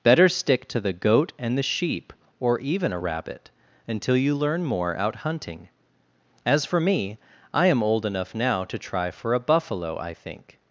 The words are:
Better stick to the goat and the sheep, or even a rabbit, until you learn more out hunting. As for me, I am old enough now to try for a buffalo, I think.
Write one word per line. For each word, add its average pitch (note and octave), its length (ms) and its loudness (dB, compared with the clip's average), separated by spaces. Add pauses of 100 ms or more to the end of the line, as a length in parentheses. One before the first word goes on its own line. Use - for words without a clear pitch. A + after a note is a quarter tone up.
Better C#3 260 8
stick - 400 0
to B2 100 -2
the G2 140 -2
goat A2 440 2
and B2 200 -2
the C#3 60 -2
sheep, B2+ 500 -4 (240)
or B2 220 0
even D3 320 -2
a F2+ 80 -4
rabbit, E2 520 -6 (360)
until A#2 300 0
you C#3 180 2
learn D3+ 300 -2
more F2 320 -2
out G#2 200 -2
hunting. D3+ 520 -8 (760)
As D3 200 2
for F3 160 0
me, B2 360 0 (360)
I E3+ 140 4
am C3 160 4
old G#2+ 220 2
enough G2 300 -2
now A2+ 300 0
to A2 120 -8
try F2+ 340 -4
for A#2 220 -4
a B2 60 2
buffalo, G#2 600 0
I E2+ 140 -6
think. - 460 -16 (120)